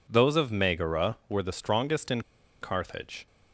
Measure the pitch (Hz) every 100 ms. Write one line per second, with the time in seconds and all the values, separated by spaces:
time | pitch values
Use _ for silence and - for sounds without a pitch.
0 | - 113 135 156 135 104 95 82 82 80
1 | 92 - _ 101 92 - - 107 139 156
2 | - 120 - _ _ _ - 92 85 -
3 | - - - _ _